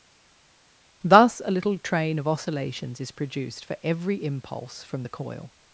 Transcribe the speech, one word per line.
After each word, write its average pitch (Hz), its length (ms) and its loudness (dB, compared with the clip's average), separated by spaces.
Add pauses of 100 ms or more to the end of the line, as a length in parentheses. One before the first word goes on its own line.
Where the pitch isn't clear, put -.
(1040)
Thus 208 400 8
a - 60 -2
little 190 300 0
train 160 400 -2
of 139 80 -2
oscillations 139 720 -4
is 131 100 -6
produced 135 560 -8
for - 180 -8
every 170 340 -2
impulse 139 680 -6
from 131 220 -8
the 123 80 -8
coil. - 420 -10 (240)